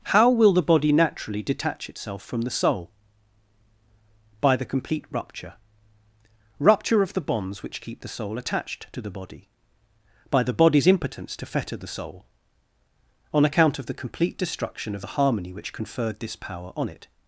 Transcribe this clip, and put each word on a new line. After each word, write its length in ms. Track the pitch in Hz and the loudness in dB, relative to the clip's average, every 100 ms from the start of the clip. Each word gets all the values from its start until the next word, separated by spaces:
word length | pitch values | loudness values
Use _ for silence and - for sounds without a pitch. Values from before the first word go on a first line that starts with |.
How 240 | - 202 240 | 4 4 6
will 240 | 233 214 | 8 6
the 100 | 180 | 6
body 280 | 165 160 151 | 4 4 6
naturally 520 | 147 165 - - 104 | 4 4 0 -6 -4
detach 460 | 101 - 160 - - | -4 -2 -4 -6 -12
itself 340 | - - 98 | -12 -8 -10
from 180 | - 117 | -6 -4
the 80 | 120 | -2
soul? 400 | - 170 107 87 _ _ _ _ _ _ _ _ _ _ _ _ _ _ _ | 0 0 0 -6 _ _ _ _ _ _ _ _ _ _ _ _ _ _ _
By 160 | 143 | 2
the 100 | 127 | 2
complete 400 | 127 135 - 156 - | 0 -4 -2 -6 -4
rupture 420 | 123 - - 85 - _ _ _ _ _ _ _ _ _ _ | -8 -8 -14 -14 -18 _ _ _ _ _ _ _ _ _ _
rupture 440 | 147 214 - 220 | 4 4 2 0
of 120 | 190 | 0
the 80 | 185 | -4
bonds 420 | 147 117 95 98 | -4 -4 -4 -8
which 180 | - - | -10 -10
keep 200 | - 113 | -12 -12
the 60 | - | -12
soul 300 | - 104 113 | -8 -8 -8
attached 480 | - 196 - - - | -6 -8 -8 -14 -12
to 100 | - | -10
the 100 | 104 | -10
body, 360 | 95 95 73 _ _ _ _ _ _ _ _ _ | -10 -12 -16 _ _ _ _ _ _ _ _ _
by 140 | 139 | 2
the 100 | 120 | 2
body's 360 | 110 165 151 143 | 4 6 6 4
impotence 480 | 190 - - 95 - | 4 0 -8 -12 -10
to 80 | |
fetter 320 | - 147 - 110 | -6 -4 -4 -10
the 100 | 90 | -8
soul, 380 | - 80 90 _ _ _ _ _ _ _ _ _ _ _ | -8 -10 -12 _ _ _ _ _ _ _ _ _ _ _
on 120 | 151 | 2
account 340 | 143 165 160 - | 2 6 4 2
of 80 | 123 | -8
the 80 | |
complete 420 | 127 120 - 175 - | -8 -8 -2 -2 -2
destruction 560 | 175 - 113 - - | -8 -4 -8 -6 -6
of 120 | 101 | -6
the 160 | 95 - | -6 0
harmony 360 | 139 110 90 | 2 2 -4
which 220 | 90 - | -10 -10
conferred 460 | - 110 - 113 104 | -8 -8 -4 -4 -4
this 160 | 107 - | -10 -10
power 360 | - 90 90 - | -10 -10 -8 -6
on 120 | 117 | -6
it. 200 | - - _ | -6 -20 _